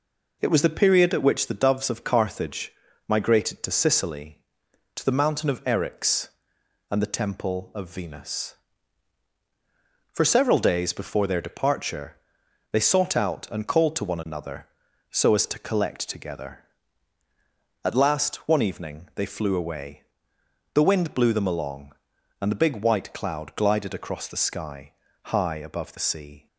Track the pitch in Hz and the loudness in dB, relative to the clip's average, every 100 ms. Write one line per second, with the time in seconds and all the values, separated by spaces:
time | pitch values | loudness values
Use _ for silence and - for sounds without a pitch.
0 | _ _ _ _ 143 156 160 151 196 185 | _ _ _ _ 2 4 2 4 4 6
1 | 175 170 135 - - - 135 127 - 113 | 4 4 2 2 -4 2 2 2 -2 -4
2 | - 120 107 - 80 - - _ _ _ | 2 2 2 -2 -6 -6 -12 _ _ _
3 | - 107 104 113 - - - - 156 - | -2 0 4 2 2 -8 -4 0 2 2
4 | 87 73 78 - _ _ _ _ _ - | -2 -8 -12 -18 _ _ _ _ _ -4
5 | - 131 151 151 151 127 127 110 82 - | 0 2 0 0 -2 -2 0 0 0 -2
6 | - - - _ _ _ _ _ _ 104 | -2 -2 -6 _ _ _ _ _ _ -2
7 | 104 - 104 95 98 92 92 104 87 - | -2 -2 -4 -2 -4 -4 -6 -10 -8 -10
8 | 85 73 - - - _ _ _ _ _ | -10 -12 -10 -10 -10 _ _ _ _ _
9 | _ _ _ _ _ _ _ _ _ _ | _ _ _ _ _ _ _ _ _ _
10 | _ - 156 240 262 151 101 87 90 - | _ 0 2 4 4 4 4 2 -2 -4
11 | - 104 98 90 76 - 135 135 - 80 | -2 0 2 0 -4 -2 -2 0 -4 -8
12 | 71 _ _ _ _ _ _ 110 - 185 | -10 _ _ _ _ _ _ 0 4 2
13 | 180 120 101 76 - 107 107 160 160 156 | 2 0 0 -2 -6 -6 2 2 2 0
14 | 90 85 82 76 71 69 - _ _ _ | -4 -4 -4 -8 -8 -10 -14 _ _ _
15 | _ - 127 107 - - - 110 98 - | _ 2 4 4 2 -6 -4 -2 -2 -4
16 | - 80 76 71 67 - _ _ _ _ | -10 -8 -10 -10 -10 -12 _ _ _ _
17 | _ _ _ _ _ _ _ _ 95 113 | _ _ _ _ _ _ _ _ -2 2
18 | 139 147 - - - 156 104 90 80 76 | 2 2 -2 -6 0 2 2 -2 -10 -12
19 | 87 - 101 - 104 92 85 78 71 73 | -12 -6 -6 -2 0 0 -2 -6 -10 -14
20 | _ _ _ _ _ _ _ - 156 196 | _ _ _ _ _ _ _ 2 4 4
21 | 160 139 120 107 98 85 73 69 71 _ | 0 2 2 4 0 -2 -4 -8 -16 _
22 | _ _ _ _ 101 104 160 113 113 107 | _ _ _ _ -2 2 0 2 0 0
23 | - - 98 78 78 - 104 107 98 92 | -2 -8 -6 -6 -8 0 2 2 -2 -8
24 | - 92 - - - 92 78 69 73 _ | -8 -8 -6 -4 -4 -4 -8 -10 -16 _
25 | _ _ - 107 87 78 76 85 82 - | _ _ -2 0 0 -2 -6 -6 -8 -6
26 | - 80 73 73 _ | -6 -6 -10 -16 _